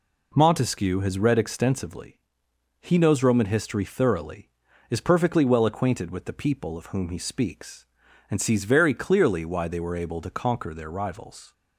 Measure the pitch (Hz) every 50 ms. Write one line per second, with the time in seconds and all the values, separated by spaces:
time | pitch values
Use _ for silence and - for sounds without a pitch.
0 | _ _ _ _ _ _ - 139 151 165 170 - 123 - - - 104 95 92 98
1 | 98 98 92 95 104 117 117 113 107 - - - 120 127 131 - - 78 - -
2 | - - _ _ _ _ _ _ _ _ _ _ _ _ _ _ _ - 175 180
3 | 165 160 156 127 131 127 123 123 113 95 107 107 - - - 104 95 - - -
4 | 131 127 104 82 76 78 - - - _ _ _ _ _ _ _ _ _ 123 110
5 | _ - 175 175 170 170 - 170 143 123 123 117 113 104 - - 131 127 120 -
6 | 95 85 92 92 - - 82 - - 147 139 - - 82 82 85 - - - 98
7 | 90 85 90 85 - - - - 123 90 78 _ - - - - _ _ _ _
8 | _ _ _ _ _ _ 107 98 - - 113 101 95 98 127 151 175 156 120 -
9 | - - 185 202 180 120 92 82 82 82 87 87 85 85 87 85 85 87 87 87
10 | 87 80 82 85 82 95 _ - - 127 120 113 - 85 80 80 78 78 82 98
11 | 101 101 85 - - 90 - - - - _ _ _ _ _